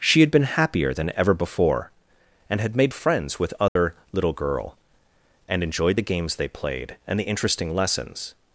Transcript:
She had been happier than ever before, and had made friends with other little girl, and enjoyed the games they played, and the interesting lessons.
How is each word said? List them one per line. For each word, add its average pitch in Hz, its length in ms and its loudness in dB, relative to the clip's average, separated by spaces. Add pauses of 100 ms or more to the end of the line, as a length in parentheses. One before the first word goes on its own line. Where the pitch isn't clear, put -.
She - 160 4
had 156 120 6
been 147 120 6
happier 92 500 0
than 80 220 -4
ever 95 200 4
before, 82 560 0 (560)
and 104 120 -2
had 110 160 -2
made 131 180 2
friends 110 440 -2
with 87 220 -2
other 101 340 2 (180)
little 87 200 0
girl, 71 440 -4 (720)
and 92 140 0
enjoyed 85 360 0
the 113 60 0
games 85 340 -4
they 73 120 -4
played, 65 480 -8 (100)
and 101 140 -2
the 98 40 -4
interesting 95 520 -2
lessons. - 640 -4 (180)